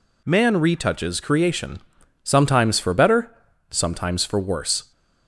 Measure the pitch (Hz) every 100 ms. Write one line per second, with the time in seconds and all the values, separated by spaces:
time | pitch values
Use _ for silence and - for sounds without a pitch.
0 | _ _ - 185 240 196 160 170 98 85
1 | 85 87 - 147 175 - 67 69 _ _
2 | _ _ - 143 143 131 113 104 - 92
3 | 175 233 233 _ _ _ _ - 85 87
4 | 90 90 - 104 95 82 - - - _
5 | _ _